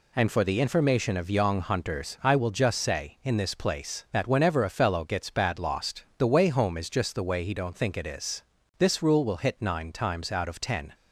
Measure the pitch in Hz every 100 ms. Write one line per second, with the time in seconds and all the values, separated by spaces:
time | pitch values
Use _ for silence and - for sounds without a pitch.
0 | _ 131 110 120 95 95 151 175 143 123
1 | - 92 87 101 101 98 85 95 87 73
2 | - - 135 139 117 95 127 - - 82
3 | 73 _ 131 110 95 - 101 73 - -
4 | - 110 104 135 165 151 98 - 120 87
5 | 80 95 - - 92 87 82 71 - -
6 | _ _ 120 147 185 131 101 82 85 131
7 | 117 - 92 90 87 98 90 85 113 92
8 | 80 69 - - _ _ _ _ 185 -
9 | 160 156 123 90 135 - 98 85 80 -
10 | 107 85 80 92 85 82 - 101 71 -
11 | _